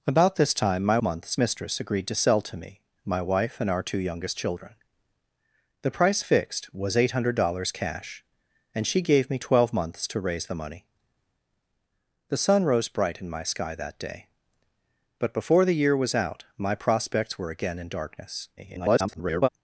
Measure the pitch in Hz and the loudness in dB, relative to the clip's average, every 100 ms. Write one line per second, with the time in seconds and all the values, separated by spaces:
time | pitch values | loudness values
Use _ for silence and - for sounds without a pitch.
0 | - 139 185 - 143 - 104 92 101 117 | 2 4 4 4 0 2 2 2 2 2
1 | 107 82 - - 120 - 87 - - 101 | 2 -4 -6 0 0 0 -8 -8 -2 -2
2 | 92 - - 107 - 87 87 - _ _ | -2 0 4 2 0 -12 -12 -16 _ _
3 | - 90 90 95 117 - 104 90 92 101 | -4 -2 2 2 0 -2 -2 0 -2 -4
4 | 92 85 90 - 104 87 - - _ _ | -4 -4 -6 -4 -4 -6 -10 -20 _ _
5 | _ _ _ _ _ _ _ _ 135 - | _ _ _ _ _ _ _ _ -6 2
6 | 180 202 - 131 - - - 95 98 110 | 2 2 2 2 2 -12 -12 -6 0 2
7 | 123 - 120 117 87 90 92 - 90 78 | 2 2 0 2 0 0 -6 -6 -6 -6
8 | - - _ _ _ _ _ 110 107 185 | -12 -18 _ _ _ _ _ -6 -2 0
9 | 170 143 127 131 - 127 120 101 82 - | 4 4 4 -4 4 4 4 0 -2 -8
10 | - 110 92 85 - 87 76 82 _ _ | -6 -4 -2 -4 -6 -8 -8 -12 _ _
11 | _ _ _ _ _ _ _ _ _ _ | _ _ _ _ _ _ _ _ _ _
12 | _ _ _ 135 - 202 170 120 - - | _ _ _ -2 4 4 4 2 2 0
13 | 92 80 87 82 82 - 82 76 73 - | -2 -2 -8 -6 -6 -6 -6 -6 -10 -8
14 | - - - _ _ _ _ _ _ _ | -12 -12 -18 _ _ _ _ _ _ _
15 | _ _ 120 - - 170 185 160 143 139 | _ _ -4 -4 4 4 4 2 2 2
16 | 127 123 87 - - - 98 104 - 110 | 0 0 -2 -6 -18 -6 -4 0 0 0
17 | - 110 110 - 85 82 95 87 87 90 | 0 -2 -2 -6 -8 -6 -6 -6 -8 -6
18 | 78 - 85 - - - 95 92 87 110 | -8 -10 -14 -14 -14 -18 -16 -4 2 2
19 | - - 87 82 131 _ | 0 -4 -4 2 0 _